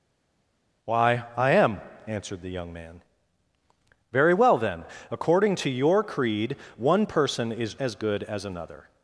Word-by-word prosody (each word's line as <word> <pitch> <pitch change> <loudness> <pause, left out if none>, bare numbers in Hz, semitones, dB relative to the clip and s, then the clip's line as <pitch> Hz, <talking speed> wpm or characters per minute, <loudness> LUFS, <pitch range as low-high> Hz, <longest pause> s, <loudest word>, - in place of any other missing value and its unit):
"Why, 120 +1 +2
I 130 +2 +3
am," - - +4 0.3
answered 100 -3 -8
the 95 - -11
young 90 -2 -10
man. 85 +1 -17 1.1
"Very 145 +9 +5
well, 245 +5 +6
then; 90 -7 -4 0.3
according 185 +4 +2
to 145 - -2
your 155 +12 +3
creed 120 - -3 0.2
one 195 +6 +3
person 120 - -1
is 115 -3 -6
as 130 -6 -4
good 105 -1 -3
as 105 -1 -8
another." 85 -5 -13
115 Hz, 140 wpm, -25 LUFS, 100-140 Hz, 1.1 s, well